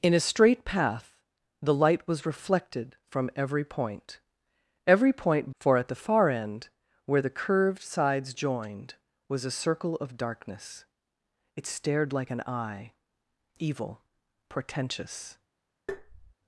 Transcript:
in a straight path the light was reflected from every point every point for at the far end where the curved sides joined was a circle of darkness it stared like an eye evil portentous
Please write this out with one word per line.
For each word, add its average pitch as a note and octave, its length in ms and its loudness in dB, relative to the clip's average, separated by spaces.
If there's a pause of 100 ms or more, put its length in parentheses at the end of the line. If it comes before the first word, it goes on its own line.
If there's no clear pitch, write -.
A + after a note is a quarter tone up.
in E3+ 120 6
a E3+ 40 6
straight A3+ 460 4
path C3 560 -4 (400)
the D3 140 2
light D3+ 320 4
was D#3+ 180 -4
reflected C#3+ 720 -2 (120)
from C3 280 -2
every C#3 280 -2
point - 560 -8 (680)
every A#3 260 6
point D3+ 440 0
for C3 200 6
at B2 100 0
the - 140 -8
far A3 260 4
end A2 400 -4 (380)
where C#3 160 2
the C3 140 -4
curved F#3+ 460 0
sides C#3 520 -2
joined A#2 600 -6 (320)
was C3 200 -4
a C3 40 -4
circle E3 460 -2
of B2 220 -8
darkness - 640 -10 (720)
it - 100 -12
stared D3 460 -2
like C3+ 180 -4
an A#2+ 140 -6
eye A2+ 500 -8 (680)
evil C#3+ 400 -6 (480)
portentous - 920 -8 (1080)